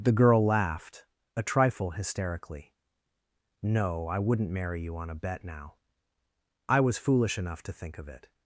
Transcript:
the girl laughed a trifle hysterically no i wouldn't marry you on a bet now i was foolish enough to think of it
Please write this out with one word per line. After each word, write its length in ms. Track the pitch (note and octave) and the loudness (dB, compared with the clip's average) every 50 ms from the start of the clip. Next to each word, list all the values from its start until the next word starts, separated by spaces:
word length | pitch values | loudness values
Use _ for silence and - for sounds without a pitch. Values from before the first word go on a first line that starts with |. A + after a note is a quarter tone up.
| A2 | 4
the 200 | B2 A2+ G#2+ B2 | 2 4 6 8
girl 200 | A#2+ A#2 A2+ G#2+ | 8 8 6 6
laughed 640 | G#2+ A2 A2 G2 E2+ D#2 D#2 - - - - - _ _ _ _ _ _ | 4 2 2 2 0 -4 -8 -10 -16 -20 -20 -20 _ _ _ _ _ _
a 60 | A#2+ G#2+ | -8 -6
trifle 480 | - - C3+ C3 B2+ - - G2+ F2 | -2 2 4 4 4 2 -2 -6 -6
hysterically 800 | E2+ G2+ F#2 - - - F#2+ F2+ E2+ E2 - - D#2+ D2 - _ _ _ _ _ _ _ _ _ _ _ _ _ _ _ _ _ _ _ | -4 -6 -8 -6 -4 -4 -4 -4 -4 -6 -8 -12 -14 -14 -14 _ _ _ _ _ _ _ _ _ _ _ _ _ _ _ _ _ _ _
no 460 | - G#2+ A2 A2+ G2+ F#2 E2+ E2 E2 | -2 0 2 2 2 0 -2 -4 -4
i 100 | E2 F2 | -4 -4
wouldn't 320 | G2 G2+ A2+ A#2+ A2 G#2+ E2 | -2 0 0 0 0 0 -2
marry 320 | F2+ F#2+ F2+ F2 F2 E2+ | -2 -4 -4 -4 -4 -6
you 160 | E2 E2 E2 | -6 -6 -6
on 140 | E2 E2 E2 | -8 -8 -8
a 40 | D#2+ | -8
bet 280 | D#2+ - F#2 F#2 - - | -8 -6 -8 -8 -8 -10
now 320 | F2+ D#2+ D2 D2 D2+ - _ _ _ _ _ _ _ _ _ _ _ _ _ _ _ _ _ _ | -12 -12 -12 -14 -16 -18 _ _ _ _ _ _ _ _ _ _ _ _ _ _ _ _ _ _
i 120 | - B2+ C#3 | 0 2 4
was 180 | C3+ B2+ A2+ | 4 2 0
foolish 400 | - - C#3 C3+ B2 A#2 G#2 - | 0 2 2 4 4 4 2 -2
enough 240 | A2 F2+ F2 E2 - | -4 -6 -6 -8 -10
to 120 | _ - F#2 | _ -14 -12
think 260 | - F2+ D#2+ D2+ - | -10 -12 -12 -12 -12
of 100 | D2+ C#2+ | -14 -14
it 180 | C2+ - - _ _ _ _ | -16 -18 -20 _ _ _ _